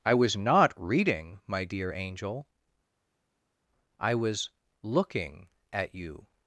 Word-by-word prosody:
"I 115 +2 +6
was 120 -4 +5
not 100 - +6
reading, 85 +6 0
my 95 -2 -3
dear 95 0 -5
angel; 95 +8 -7 1.5
I 115 +4 +2
was 110 -2 -1 0.3
looking - - -2 0.2
at - - -4
you." 85 -5 -12
100 Hz, 110 wpm, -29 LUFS, 95-110 Hz, 1.5 s, I